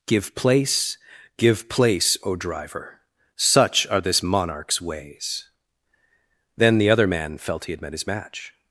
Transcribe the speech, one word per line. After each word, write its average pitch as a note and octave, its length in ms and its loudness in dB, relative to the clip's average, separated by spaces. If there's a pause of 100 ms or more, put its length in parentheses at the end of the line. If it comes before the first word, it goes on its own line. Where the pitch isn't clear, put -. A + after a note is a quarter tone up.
Give G#2 280 0
place, - 600 0 (400)
give A2 320 2
place, A2+ 540 2
O F#2+ 120 -2
driver! D#2+ 640 -10 (340)
such - 520 4
are G2 140 0
this F2+ 200 -2
monarch's F2 600 -2
ways!" D2+ 680 -10 (1080)
Then A2+ 200 6
the G#2 120 4
other A2 180 4
man D#2 300 -4
felt D#2+ 280 -8
he - 60 -8
had D2+ 100 -8
met D2+ 120 -10
his D#2+ 120 -10
match. - 480 -10 (160)